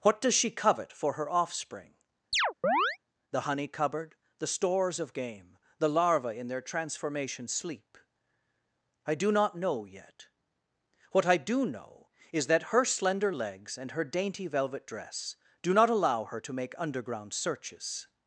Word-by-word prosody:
What 215 +1 +6
does 255 -1 +4
she 230 - +6
covet 215 -2 +2
for 145 -3 -1
her 150 -1 -4
offspring: 175 0 -2 1.4
the - - +1
honey 145 0 -2
cupboard, 155 +2 -3 0.2
the 155 - -5
stores 185 -2 +1
of 140 -6 -6
game, 100 -9 -8 0.2
the 155 - +4
larvae 160 -6 +3
in 125 - -7
their 130 +1 -4
transformation 145 -6 -4
sleep? - - -5 1.1
I 150 - 0
do 200 +7 +2
not 210 -3 +3
know 170 - -1
yet, 95 -1 -19 0.8
What 190 -1 +4
I 180 0 +8
do 245 +9 0
know - - -9 0.2
is 155 -4 0
that 160 0 +3
her 250 +3 +6
slender 195 -5 +2
legs 105 - -6
and 130 0 -9
her 165 +1 -2
dainty 185 +5 -3
velvet 135 -3 -2
dress - - -7 0.3
do 180 - +3
not 225 +3 +8
allow 205 - +3
her 115 +1 -8
to 135 +4 -9
make 125 -1 -5
underground 125 - -5
searches. - - -4
160 Hz, 155 wpm, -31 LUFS, 130-190 Hz, 1.4 s, I